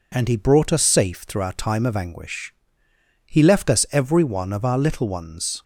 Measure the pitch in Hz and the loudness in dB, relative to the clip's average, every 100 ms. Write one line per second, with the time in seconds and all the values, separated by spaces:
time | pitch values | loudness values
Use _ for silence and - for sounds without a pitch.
0 | _ 127 120 113 127 147 147 165 - - | _ -4 -2 0 4 4 4 0 2 2
1 | 95 87 - 104 92 - - 110 123 104 | 0 -4 -8 -6 -6 -4 -4 0 0 -2
2 | 87 80 - - - _ _ _ _ _ | -6 -10 -12 -12 -14 _ _ _ _ _
3 | _ _ _ 156 156 202 - 120 - 143 | _ _ _ 4 6 4 2 0 0 -2
4 | 131 165 151 95 92 101 123 127 151 - | 2 0 0 -2 -4 -4 -2 0 0 -2
5 | 113 90 82 80 - - | -4 -4 -8 -10 -8 -8